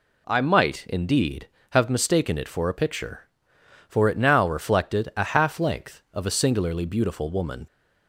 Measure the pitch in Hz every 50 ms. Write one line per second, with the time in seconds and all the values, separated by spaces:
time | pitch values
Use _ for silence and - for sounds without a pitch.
0 | _ _ _ _ _ - 107 123 127 156 190 190 98 73 67 - - - - 90
1 | 87 87 139 139 92 71 67 69 - _ _ _ _ _ - 131 117 120 127 120
2 | - - 175 165 151 - 85 71 64 - - 87 85 87 92 - 151 151 - -
3 | - 58 - - - _ _ _ _ _ _ _ _ _ - - - _ - 113
4 | 107 107 - - 120 139 147 131 98 85 78 76 - - 107 92 87 - - 104
5 | 110 - _ 107 98 - - 147 156 151 - - 170 151 82 60 - - - -
6 | _ _ - - 92 95 - - - 135 123 107 90 85 82 85 87 85 90 113
7 | 113 90 - - 78 78 87 95 90 73 64 64 - _ _ _ _ _ _ _
8 | _